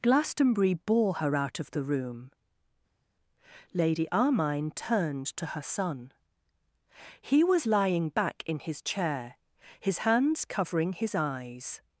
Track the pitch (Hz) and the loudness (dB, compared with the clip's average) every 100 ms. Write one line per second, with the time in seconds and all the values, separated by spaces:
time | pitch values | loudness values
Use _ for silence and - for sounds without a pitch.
0 | 233 269 302 - 269 208 196 170 - 226 | 6 4 2 2 2 4 2 2 2 2
1 | 208 170 151 143 139 - 143 151 135 139 | 2 0 0 0 -2 -6 -6 -4 0 -2
2 | 127 120 127 _ _ _ _ _ _ _ | -2 -8 -14 _ _ _ _ _ _ _
3 | _ _ _ _ - - - 175 165 160 | _ _ _ _ -20 -20 -8 0 0 0
4 | 160 185 269 240 151 147 151 - - 226 | 0 2 2 2 2 0 -4 -6 -2 0
5 | 160 139 135 - 160 156 - - 185 135 | 0 -4 -6 -8 -8 -8 -6 -4 -4 -4
6 | 123 _ _ _ _ _ _ _ _ - | -12 _ _ _ _ _ _ _ _ -20
7 | - - - 285 349 359 226 214 196 175 | -20 -20 2 4 6 4 4 2 4 2
8 | 160 220 185 - - 156 - 151 - 202 | 0 0 -2 -4 -6 -6 -6 -8 -6 -4
9 | 170 139 123 - _ _ - - 196 185 | -2 -4 -8 -16 _ _ -20 -6 -4 -2
10 | 226 233 285 311 - - 175 170 165 185 | 2 4 2 0 -4 -4 0 0 -2 -2
11 | 220 175 151 131 123 123 - - _ _ | -2 0 -2 -4 -10 -12 -14 -16 _ _